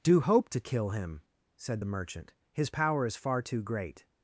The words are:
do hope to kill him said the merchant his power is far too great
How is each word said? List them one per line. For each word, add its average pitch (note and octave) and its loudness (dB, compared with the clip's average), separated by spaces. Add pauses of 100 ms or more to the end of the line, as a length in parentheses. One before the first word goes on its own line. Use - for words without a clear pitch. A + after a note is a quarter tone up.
do E3+ 8
hope G#3 4
to B2 -2
kill G#2+ -2
him F2 -6 (340)
said A2+ -6
the G#2 -4
merchant F#2+ -6 (180)
his D3 0
power D3+ 0
is G#2+ -4
far B2+ -2
too A#2 -4
great G2+ -6 (160)